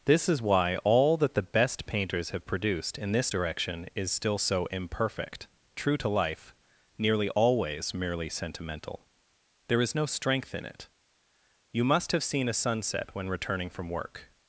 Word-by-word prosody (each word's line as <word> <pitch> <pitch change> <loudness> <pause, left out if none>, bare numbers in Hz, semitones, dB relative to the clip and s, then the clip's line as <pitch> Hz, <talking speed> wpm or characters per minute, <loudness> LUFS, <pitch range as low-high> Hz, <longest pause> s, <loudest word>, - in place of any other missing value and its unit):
This 155 +3 +5
is 165 -8 +3
why 90 -4 +3
all 130 +11 +6
that 145 -3 +1
the 105 - +2
best 110 +8 +2
painters 95 -5 -2
have - - -6
produced 100 -7 -2
in 100 -1 -4
this 120 +4 +3
direction 90 -1 -2
is 95 -3 -2
still 105 -2 +1
so 95 -2 +2
imperfect, 90 -2 -5 0.3
true 145 0 +1
to 115 - -2
life, 105 -10 -1 0.4
nearly 110 -2 +2
always 105 -10 +2
merely 85 -3 -3
sentimental. 80 0 -7 0.6
There 120 0 +3
is 120 +1 +1
no 155 -1 +1
strength 135 -2 -1
in - - -7
it. - - -13 0.9
You 120 - +2
must 145 +9 +3
have 170 -4 +2
seen 135 -3 0
a 120 - 0
sunset 110 -2 0
when 95 -1 -6
returning 90 0 -3
from 90 -3 -9
work. 85 -1 -8
105 Hz, 165 wpm, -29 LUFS, 90-125 Hz, 0.9 s, all